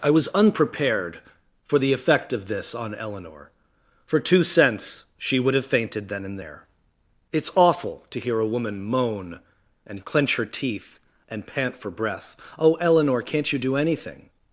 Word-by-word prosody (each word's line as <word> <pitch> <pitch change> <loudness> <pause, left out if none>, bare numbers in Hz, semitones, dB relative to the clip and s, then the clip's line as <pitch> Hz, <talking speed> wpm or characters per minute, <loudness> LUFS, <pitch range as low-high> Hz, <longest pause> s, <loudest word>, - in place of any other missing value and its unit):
I 145 - +2
was 155 0 +6
unprepared 200 -6 +1 0.4
for 145 - +1
the 135 -1 +1
effect 130 0 +1
of 100 -6 -6
this 105 -1 -2
on 115 -3 -8
Eleanor. 90 -10 -13 0.5
For 155 - 0
two 180 +3 +5
cents 150 - +5
she 130 - 0
would 135 +1 +1
have 135 -1 0
fainted 110 -5 -2
then 100 -1 -7
and 100 0 -10
there. 75 -6 -15 0.7
It's 155 -2 +1
awful 175 -4 +2
to 125 - -6
hear 120 -2 -3
a 110 - 0
woman 110 -3 -5
moan, 105 -6 -4 0.5
and 100 -2 -14
clench 145 -3 +2
her 120 - -2
teeth, 110 0 -6 0.3
and - - -10
pant - - -4
for - - -10
breath. - - -7 0.2
"Oh, 160 +1 +4
Eleanor, 160 -7 +2
can't 150 +3 -1
you 140 - -2
do 130 +2 -2
anything?" 155 +1 -4
125 Hz, 170 wpm, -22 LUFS, 105-150 Hz, 0.7 s, was